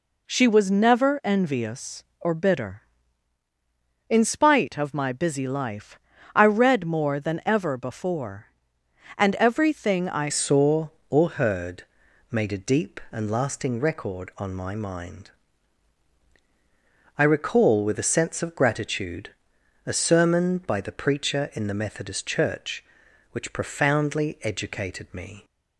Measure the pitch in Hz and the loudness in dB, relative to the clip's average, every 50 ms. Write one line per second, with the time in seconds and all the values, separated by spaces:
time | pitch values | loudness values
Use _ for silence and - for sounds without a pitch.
0 | _ _ _ _ _ _ - - 254 240 208 214 202 190 196 196 220 233 247 226 | _ _ _ _ _ _ 0 2 4 6 6 6 4 4 2 4 6 6 6 6
1 | 269 277 285 285 - 202 202 196 185 143 143 120 113 110 113 - - - - - | 4 2 0 0 0 0 2 2 2 0 0 -2 -2 -4 -6 -10 -12 -14 -14 -16
2 | _ _ _ _ - 175 165 160 175 196 180 143 113 98 95 107 _ _ _ _ | _ _ _ _ -2 -2 -2 2 2 2 2 2 -2 -8 -10 -14 _ _ _ _
3 | _ _ _ _ _ _ _ _ _ _ _ _ _ _ _ _ _ _ _ _ | _ _ _ _ _ _ _ _ _ _ _ _ _ _ _ _ _ _ _ _
4 | _ _ 226 226 226 - - - 302 302 294 262 160 120 - 151 147 139 - 143 | _ _ 2 2 2 2 2 4 6 6 6 4 2 -2 -4 -6 -6 -4 -2 -2
5 | 139 131 127 127 175 170 143 139 135 127 135 143 135 117 104 104 - - - _ | -2 -2 -2 -2 -2 -2 -2 -4 -4 -4 -4 -4 -4 -4 -6 -10 -12 -18 -20 _
6 | _ _ _ _ - - - - 214 214 208 214 247 262 262 214 175 165 165 160 | _ _ _ _ -20 -2 4 4 6 6 6 4 4 4 4 2 0 -2 -2 0
7 | 151 143 139 143 143 160 160 - - 190 220 214 180 160 131 123 - 127 - - | 0 0 -2 -2 -2 -4 -4 -2 0 0 0 0 0 -2 -4 -4 -6 -10 -10 -6
8 | - 185 180 156 127 101 98 104 - _ _ _ _ _ _ _ _ _ _ _ | -6 -4 -4 -4 -6 -8 -10 -14 -18 _ _ _ _ _ _ _ _ _ _ _
9 | _ - - - 208 196 196 - 226 240 233 - 311 311 294 - - 220 190 180 | _ -18 0 2 2 2 4 4 2 2 4 2 0 0 0 0 -2 -2 0 0
10 | 180 185 - 147 147 147 - - - - 147 139 143 147 151 156 160 151 _ _ | -2 -4 -4 -4 -4 -2 -4 -4 0 2 4 4 4 4 2 0 -2 -6 _ _
11 | _ _ 131 143 170 160 - - 135 110 98 90 87 90 92 - - _ _ _ | _ _ 2 2 2 2 0 0 0 0 0 -2 -6 -10 -10 -14 -20 _ _ _
12 | _ _ _ _ _ _ 120 113 107 98 101 95 95 - 131 151 185 - _ - | _ _ _ _ _ _ -4 -2 -2 -2 -4 -8 0 0 0 0 0 -4 _ -18
13 | - - - 113 110 104 107 117 135 139 - - - 135 120 113 135 160 156 - | -16 -10 -8 -6 -4 -2 -2 -2 -2 -4 -6 -6 -4 -4 -4 -2 -2 -2 -4 -4
14 | - 104 92 92 92 - _ - 104 95 92 92 92 92 101 110 107 98 92 87 | -8 -8 -8 -8 -12 -14 _ -10 -8 -8 -6 -6 -8 -6 -6 -6 -8 -8 -8 -10
15 | 87 87 90 90 101 - _ _ _ _ _ _ _ _ _ _ _ _ _ _ | -10 -12 -14 -18 -20 -20 _ _ _ _ _ _ _ _ _ _ _ _ _ _
16 | _ _ _ _ _ _ _ _ _ _ _ _ _ _ _ _ _ _ _ _ | _ _ _ _ _ _ _ _ _ _ _ _ _ _ _ _ _ _ _ _
17 | _ _ _ - 147 151 156 151 - - - 240 220 156 110 104 104 107 101 104 | _ _ _ 2 4 4 4 2 0 2 4 4 6 6 6 4 2 0 -2 -2
18 | 101 - - 165 165 165 - - 170 170 - - 139 117 107 - 104 - - - | -2 0 2 2 0 0 -4 -8 -8 -8 0 2 2 2 2 -2 -6 -8 -6 -6
19 | 101 87 85 92 104 - _ _ _ _ _ _ _ _ _ _ _ - - - | -6 -8 -8 -12 -14 -16 _ _ _ _ _ _ _ _ _ _ _ -6 -4 -4
20 | - - 170 165 170 170 170 175 180 180 180 180 - - 110 101 98 107 - - | 2 2 4 4 4 4 2 2 0 0 -2 -4 -4 -4 -4 -4 -4 -8 -12 -4
21 | - 143 139 147 - - - 143 143 160 - - 107 101 101 101 107 98 - - | -2 -2 -2 0 -2 -4 -4 -4 -6 -6 -6 -6 -6 -4 -4 -4 -6 -6 -8 -10
22 | 101 98 98 - - - - - 160 110 90 - _ - - - _ _ _ _ | -12 -10 -10 -8 -8 -4 -2 0 0 -2 -2 -6 _ -10 -10 -10 _ _ _ _
23 | _ _ _ _ _ _ _ 117 - - _ - 98 - - - 147 143 147 151 | _ _ _ _ _ _ _ -10 -10 -6 _ -6 -6 -6 -2 0 2 2 4 2
24 | 151 147 143 156 151 151 - _ - 110 98 - 104 98 - - 101 92 - - | 0 0 -2 -2 -2 -2 -4 _ -6 -6 -4 -4 -8 -8 -6 -6 -6 -6 -8 -12
25 | 101 _ - 92 90 98 101 101 _ _ _ _ _ _ _ | -14 _ -12 -14 -14 -14 -16 -20 _ _ _ _ _ _ _